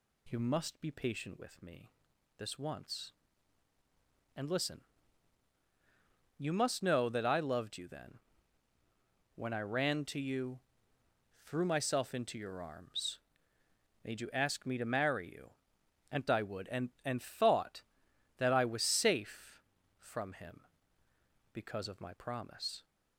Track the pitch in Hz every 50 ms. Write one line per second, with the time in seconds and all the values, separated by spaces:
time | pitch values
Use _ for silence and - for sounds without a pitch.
0 | _ _ _ _ _ - - 117 117 120 139 165 165 - - _ - 160 - -
1 | - 123 107 - - 101 - - - - - - - 85 85 - - - _ _
2 | _ _ _ _ _ _ _ - 110 107 - - 135 156 135 101 104 - - -
3 | - - _ _ _ _ _ _ _ _ _ _ _ _ _ _ _ _ _ _
4 | _ _ _ _ _ _ _ - 135 147 180 175 - - 80 - - _ _ _
5 | _ _ _ _ _ _ _ _ _ _ _ _ _ _ _ _ _ _ _ _
6 | _ _ _ _ _ _ _ - 139 147 170 196 240 247 - - 190 180 160 127
7 | 123 120 113 120 110 120 139 165 156 135 127 120 113 101 - - 90 90 - 69
8 | 60 - - - _ _ _ _ _ _ _ _ _ _ _ _ _ _ _ _
9 | _ _ _ _ _ _ _ - 117 117 113 107 107 101 110 127 135 147 147 151
10 | 143 - - 147 139 135 131 131 127 127 127 127 _ _ _ _ _ _ _ _
11 | _ _ _ _ _ _ _ _ - - - 151 180 180 160 151 - - - 139
12 | 123 - - 127 120 - - 113 104 98 95 90 87 80 76 87 92 - - -
13 | - - - - _ _ _ _ _ _ _ _ _ _ _ _ _ _ _ _
14 | _ - 117 110 120 110 - 127 139 143 - - - 131 127 120 120 117 120 135
15 | 147 151 135 107 87 73 - - 67 - - _ _ _ _ _ _ _ _ _
16 | _ _ - 143 123 - 123 110 107 98 101 95 98 - - 127 123 123 _ _
17 | _ 139 127 123 - - - - 220 226 165 101 - - - - _ _ _ _
18 | _ _ _ _ _ _ _ - 131 127 131 127 127 120 113 113 - - - -
19 | - 226 180 113 104 - - - - - - - _ _ _ _ _ _ _ _
20 | - - - 117 104 95 87 - - 85 - - - _ _ _ _ _ _ _
21 | _ _ _ _ _ _ _ _ _ _ _ 110 - - - 107 98 104 95 -
22 | 95 90 92 _ - 120 120 117 107 - - - - - - - _ _ _ _
23 | _ _ _